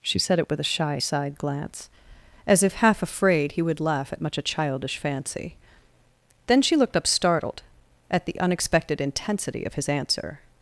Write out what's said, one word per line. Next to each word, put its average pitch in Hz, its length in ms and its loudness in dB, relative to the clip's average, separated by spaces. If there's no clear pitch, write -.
She - 180 -4
said 175 200 2
it 160 100 -2
with 151 100 -2
a 151 40 -4
shy 147 360 -2
side 143 400 -2
glance - 520 -6
as 190 140 6
if 196 100 2
half 220 300 4
afraid 165 480 2
he - 100 -2
would 165 180 0
laugh 156 320 0
at - 120 -6
much 156 160 -4
a - 40 -4
childish 135 540 -2
fancy. 139 580 -6
Then 254 160 6
she 330 140 2
looked 269 200 4
up 165 100 2
startled, - 560 0
at 180 140 2
the - 160 -6
unexpected 170 640 0
intensity - 640 -4
of - 80 -8
his 139 120 -4
answer. 147 540 -2